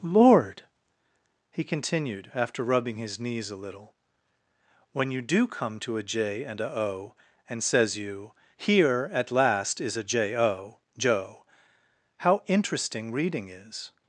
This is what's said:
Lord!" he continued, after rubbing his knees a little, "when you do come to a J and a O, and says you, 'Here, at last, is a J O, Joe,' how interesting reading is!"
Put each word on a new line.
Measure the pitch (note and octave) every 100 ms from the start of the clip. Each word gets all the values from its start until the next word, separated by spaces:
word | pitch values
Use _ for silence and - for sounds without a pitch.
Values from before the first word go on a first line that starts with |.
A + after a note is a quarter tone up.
Lord!" | E3+ G3 B3+ G3+ G2+ - _ _ _ _ _ _ _ _ _
he | -
continued, | D3 D#3+ - E3 C#3+ G2 -
after | B2+ A#2+ -
rubbing | A#2+ B2+ A#2+
his | G#2+ A2 G2+
knees | A#2+ A#2 G2+
a | G2
little, | G2 G2 G#2+ _ _ _ _ _ _ _ _ _ _
"when | C#3 C3+
you | C3
do | A#2 F#3
come | A#3+ - A#2 A2
to | - A2
a |
J | G2+ A2 G#2+ G#2
and | C#3 G#2+
a | A2
O, | A#2+ G#2 F#2+ G#2 _ _ _ _
and | A#2
says | - B2+ A2 G2+
you, | G2+ G2 G#2 _ _ _
'Here, | - G#3 D3+ B2 C#3
at | D#3 A#2+
last, | B2 C3 G2+ G2 -
is | C3+ A2+
a |
J | G#2 A#2 G#2 A#2
O, | A#2 F#2+ G2+ _ _ -
Joe,' | B2 G#2 F#2+ - _ _ _ _ _ _ _ _
how | F3+ - -
interesting | G3 G3 D3 - A2+ A2+
reading | B2 F3 C#3 F#2+
is!" | F#2 G#2+ - - _